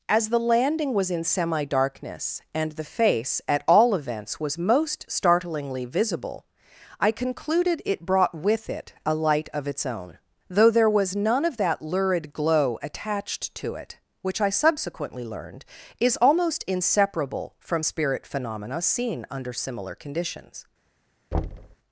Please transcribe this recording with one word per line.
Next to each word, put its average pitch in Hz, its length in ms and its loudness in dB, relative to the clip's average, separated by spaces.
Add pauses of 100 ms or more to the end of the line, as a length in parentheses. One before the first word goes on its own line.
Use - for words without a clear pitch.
As 214 220 2
the 233 100 2
landing 262 540 2
was 190 180 0
in 170 120 -2
semi 165 420 0
darkness, 135 760 -2 (120)
and 156 200 -2
the 151 100 -8
face 147 640 0
at 143 200 0
all 214 280 6
events 120 440 -6
was 147 180 -2
most 233 520 0
startlingly 156 760 0
visible, 135 600 -2 (540)
I 208 120 4
concluded 302 720 -2
it 185 200 -4
brought 185 280 2
with 196 360 -2
it 104 240 -8 (120)
a 156 100 2
light 156 380 2
of 143 140 -4
its - 180 -4
own, 95 340 -6 (300)
though 214 220 6
there 220 180 4
was 196 260 2
none 220 300 0
of 302 120 -2
that 180 240 0
lurid 175 520 0
glow 151 480 2
attached - 760 -6
to 113 200 -6
it, - 240 -12 (220)
which 190 200 -2
I 202 80 4
subsequently 196 760 0
learned 98 420 -8 (340)
is 240 180 2
almost 320 460 4
inseparable 180 960 0
from 160 260 -2
spirit 143 460 -2
phenomena 123 560 -4
seen 196 480 -2
under 127 220 -6
similar 104 420 -6
conditions. - 760 -8 (1200)